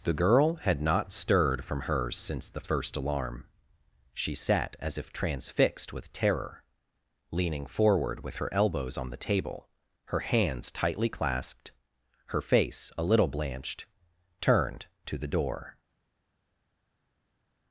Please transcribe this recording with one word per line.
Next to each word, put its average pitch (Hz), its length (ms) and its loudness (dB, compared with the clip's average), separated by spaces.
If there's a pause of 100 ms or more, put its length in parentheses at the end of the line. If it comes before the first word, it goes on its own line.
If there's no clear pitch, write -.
The 85 100 2
girl 120 420 4
had 90 260 0
not 80 300 2
stirred 73 520 4
from 71 180 -4
hers 64 380 -2
since - 320 0
the - 120 -8
first - 340 -2
alarm; 67 520 -4 (680)
she - 200 -4
sat - 460 2
as 80 180 -4
if - 140 -8
transfixed - 800 0
with - 200 -10
terror, 82 520 -2 (680)
leaning 80 340 0
forward 80 580 2
with 69 120 -6
her - 180 -4
elbows 78 420 0
on 64 140 -4
the - 80 -8
table, - 500 -4 (380)
her - 140 -2
hands 80 520 0
tightly 104 380 -2
clasped, - 640 -4 (560)
her 78 120 0
face, - 580 2
a 85 60 -2
little 98 240 4
blanched, 69 580 -4 (540)
turned 76 460 2 (200)
to - 120 -4
the 71 100 -4
door. 69 480 -2 (2000)